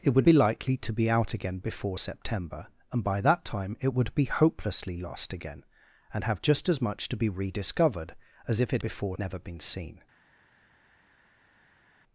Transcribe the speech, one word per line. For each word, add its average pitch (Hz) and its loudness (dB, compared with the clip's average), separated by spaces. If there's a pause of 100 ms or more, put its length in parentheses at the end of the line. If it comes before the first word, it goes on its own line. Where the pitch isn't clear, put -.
It 139 4
would 120 6
be 165 8
likely 131 4
to - -2
be 113 2
out 113 2
again 92 -4
before 95 -4
September, 82 -4 (240)
and 120 -2
by 98 0
that 147 4
time 101 -4
it 135 0
would 123 0
be 143 2
hopelessly - 0
lost - -4
again, 76 -12 (500)
and - -4
have 110 -2
just - 4
as 160 2
much 104 0
to - -4
be 110 0
rediscovered 98 0 (320)
as 113 2
if 123 0
it 110 -2
before 98 -4
never 92 -6
been 85 -12
seen. 85 -2 (2250)